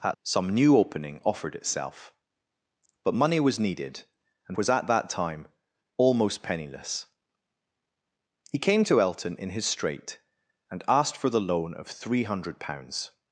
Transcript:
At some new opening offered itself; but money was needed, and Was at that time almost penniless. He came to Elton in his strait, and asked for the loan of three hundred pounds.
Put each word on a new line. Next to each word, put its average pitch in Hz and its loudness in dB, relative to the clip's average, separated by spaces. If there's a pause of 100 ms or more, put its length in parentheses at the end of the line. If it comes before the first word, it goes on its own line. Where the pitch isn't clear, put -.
At 104 -2
some 95 -2
new 139 6
opening 76 0
offered 78 -2
itself; - -8 (880)
but 98 2
money 156 4
was 131 2
needed, 76 -2 (440)
and 92 -6
Was 104 0
at 127 0
that 113 2
time 80 -6 (500)
almost 120 4
penniless. 76 -8 (1400)
He 147 -2
came 208 4
to 135 6
Elton 90 0
in 95 -8
his 101 -4
strait, - -4 (500)
and 92 -10
asked 143 2
for 131 0
the 113 2
loan 85 -2
of 85 -12
three 120 -2
hundred 92 -6
pounds. 65 -10 (180)